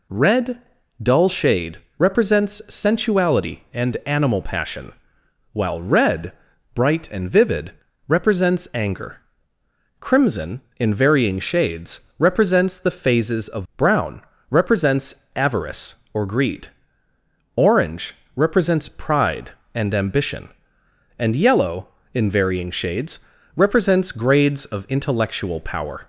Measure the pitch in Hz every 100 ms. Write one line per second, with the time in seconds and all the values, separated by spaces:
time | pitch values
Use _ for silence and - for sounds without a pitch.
0 | _ 98 151 247 247 240 _ _ _ _
1 | 110 135 185 - 139 95 82 82 _ _
2 | 180 190 202 208 208 - - - 208 220
3 | - 196 175 120 87 76 _ 123 123 -
4 | - 147 143 101 - 87 78 - 65 -
5 | _ _ _ _ _ 107 90 85 90 175
6 | 247 80 82 - _ _ _ - 131 160
7 | 160 98 90 160 220 78 76 - _ _
8 | - 165 214 185 180 180 - 120 104 95
9 | - - _ _ _ _ _ _ _ _
10 | - 269 262 101 80 120 _ _ 113 101
11 | 135 151 110 95 - 175 123 82 85 -
12 | _ _ 165 185 196 180 185 - 185 -
13 | 131 120 110 113 104 110 92 - 156 170
14 | 78 60 _ _ _ 147 185 214 151 135
15 | - - _ - 139 113 76 - - -
16 | _ 107 98 113 131 78 - _ _ _
17 | _ _ _ _ _ - 165 226 85 82
18 | - - _ - 160 190 165 165 - -
19 | - 147 101 62 62 - _ 120 104 104
20 | 98 139 - - - _ _ _ _ _
21 | _ - 113 120 226 233 92 90 - _
22 | _ 127 107 101 95 90 90 - 90 92
23 | 151 - _ _ _ - 202 240 196 185
24 | 185 110 120 143 143 143 - 101 - 135
25 | 143 120 110 - 95 80 - 85 76 67